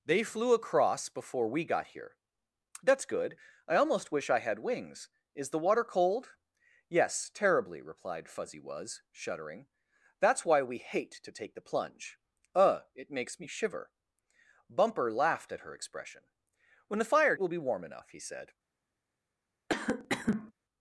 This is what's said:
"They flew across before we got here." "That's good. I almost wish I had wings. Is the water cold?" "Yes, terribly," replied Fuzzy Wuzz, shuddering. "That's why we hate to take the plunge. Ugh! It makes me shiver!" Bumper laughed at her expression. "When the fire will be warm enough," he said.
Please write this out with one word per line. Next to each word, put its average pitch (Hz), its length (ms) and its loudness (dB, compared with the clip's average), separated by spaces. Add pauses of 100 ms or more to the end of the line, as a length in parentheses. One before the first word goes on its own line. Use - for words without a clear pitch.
"They 175 200 2
flew 226 300 2
across 139 560 2
before 123 380 -2
we 139 160 0
got 92 240 0
here." - 300 -16 (640)
"That's 269 240 4
good. 95 340 -2 (280)
I 160 80 0
almost 254 360 2
wish 147 200 0
I 123 80 4
had 110 180 -2
wings. 120 520 -8 (260)
Is 139 160 -6
the 160 100 -2
water 214 220 4
cold?" 196 540 0 (520)
"Yes, - 400 2
terribly," 107 540 0
replied 82 440 -10
Fuzzy 82 320 -10
Wuzz, 71 420 -10 (100)
shuddering. 85 580 -10 (500)
"That's 226 240 4
why 151 200 6
we 123 160 -6
hate - 320 -4 (100)
to - 100 -16
take 101 220 -12
the - 160 -16
plunge. 87 480 -6 (380)
Ugh! 170 400 6
It 135 160 -14
makes 127 280 -6
me 170 60 -12
shiver!" - 460 -6 (760)
Bumper 151 460 0
laughed 139 380 0
at 92 100 -10
her 73 140 -14
expression. - 560 -14 (560)
"When 202 100 -4
the 220 160 0
fire 285 240 6
will 185 100 0
be 170 140 -4
warm 110 220 -2
enough," 67 260 -14
he 78 100 -18
said. - 340 -12 (2250)